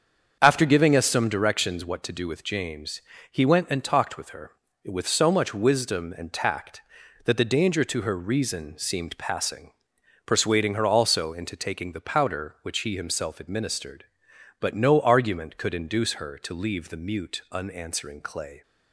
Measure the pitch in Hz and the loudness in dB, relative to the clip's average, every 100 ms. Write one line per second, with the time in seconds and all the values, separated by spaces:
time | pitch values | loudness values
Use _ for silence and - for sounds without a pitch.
0 | _ _ _ _ 139 - 156 143 156 139 | _ _ _ _ 6 6 4 6 8 6
1 | - 127 113 101 107 - 101 87 87 87 | 4 2 2 2 2 2 -2 -4 -6 -8
2 | - 87 87 78 - 101 87 76 76 - | -8 -8 -8 -6 -6 -6 -6 -8 -12 -12
3 | _ - - - 131 175 170 135 - 143 | _ -20 -8 2 4 4 2 -4 0 0
4 | - - - - 76 _ _ _ - 90 | 0 -8 -14 -16 -18 _ _ _ -6 -4
5 | - - 160 190 - 101 117 139 123 95 | -2 2 4 4 0 2 2 2 -2 -4
6 | 85 90 85 - 117 73 - - _ - | -6 -10 -10 -2 -2 -2 -12 -20 _ -20
7 | - _ - 113 117 131 185 160 135 123 | -20 _ 0 2 2 4 4 2 0 -2
8 | 107 92 90 135 127 87 76 85 - 90 | -2 -4 -2 0 0 -4 -8 -8 -4 -4
9 | 85 - - 90 - - 76 _ _ _ | -6 -8 -6 -4 -4 -6 -20 _ _ _
10 | _ _ - 110 107 107 104 101 107 110 | _ _ 0 0 4 2 2 0 4 4
11 | 113 - 80 85 85 - - 98 90 82 | 4 0 -2 -8 -12 -8 -8 -6 -8 -10
12 | - 151 135 76 76 _ 92 - 113 95 | -2 0 0 -2 -8 _ -8 -6 -4 -6
13 | 85 - 85 - 76 101 107 - 69 67 | -4 -4 -4 -8 -8 -6 -4 -6 -8 -16
14 | - _ _ - - _ 98 101 127 151 | -20 _ _ -20 -20 _ -4 2 4 6
15 | 123 123 113 87 78 - 104 87 80 110 | 6 4 4 -4 -6 -6 -4 -4 -2 0
16 | 113 - 73 71 - 85 107 95 80 82 | 0 -4 -10 -12 -10 -6 -4 -4 -8 -10
17 | 87 107 82 - _ 92 95 87 82 - | -6 -6 -6 -12 _ -8 -8 -8 -6 -8
18 | 73 73 - 82 71 71 _ _ _ | -8 -12 -10 -8 -10 -14 _ _ _